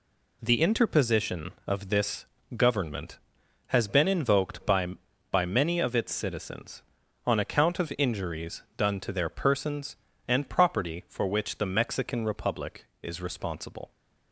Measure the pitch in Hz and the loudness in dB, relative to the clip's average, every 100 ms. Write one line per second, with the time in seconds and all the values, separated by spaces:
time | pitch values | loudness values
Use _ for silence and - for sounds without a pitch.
0 | _ _ _ _ 113 120 170 220 240 151 | _ _ _ _ 0 2 4 2 4 4
1 | 117 110 - 87 82 - - 98 95 101 | 4 2 2 -4 -6 -10 -2 -2 2 0
2 | 104 - - _ _ 113 123 107 82 73 | 0 -8 -14 _ _ 2 2 2 -4 -6
3 | 82 - _ _ _ _ _ 123 104 139 | -10 -16 _ _ _ _ _ 0 4 2
4 | 175 190 120 101 95 - - 95 90 92 | 2 0 4 4 2 -4 0 2 0 -6
5 | _ _ _ 95 90 107 156 175 135 120 | _ _ _ 0 2 0 2 0 0 0
6 | - - 98 85 - - - - _ _ | -2 -6 -4 -6 -8 -12 -12 -18 _ _
7 | _ _ - 110 101 - 160 175 160 - | _ _ 0 2 2 2 2 0 -4 0
8 | 135 107 90 80 82 - _ - 104 101 | 0 0 -2 -4 -6 -8 _ -2 0 0
9 | - 92 85 - 135 139 147 147 139 - | -4 -2 -2 0 0 2 -2 -6 -8 -16
10 | _ _ - 123 139 - 180 - 87 82 | _ _ -2 -2 0 2 4 2 -4 -6
11 | - - 98 104 - - 95 95 117 - | -10 -2 0 0 -2 -4 0 0 0 -2
12 | 123 120 110 104 98 87 76 - _ _ | -2 -2 -2 -2 -4 -4 -8 -10 _ _
13 | - 85 90 - 87 80 - - - _ | -10 -6 -6 -4 -4 -4 -8 -12 -16 _
14 | _ _ _ | _ _ _